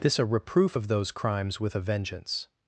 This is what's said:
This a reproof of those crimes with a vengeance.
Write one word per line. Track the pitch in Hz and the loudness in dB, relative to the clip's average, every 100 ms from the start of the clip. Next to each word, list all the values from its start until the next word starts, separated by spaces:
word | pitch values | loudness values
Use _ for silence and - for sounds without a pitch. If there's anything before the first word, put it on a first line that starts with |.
This | 147 - | 2 2
a | |
reproof | 110 110 - 180 190 | 2 0 2 2 4
of | 127 104 | 0 0
those | 107 101 | 0 0
crimes | - 117 101 98 - | -2 -2 0 -2 -2
with | 110 | -2
a | 101 | -2
vengeance. | 95 104 98 90 - - - _ | -2 -2 -4 -8 -8 -8 -10 _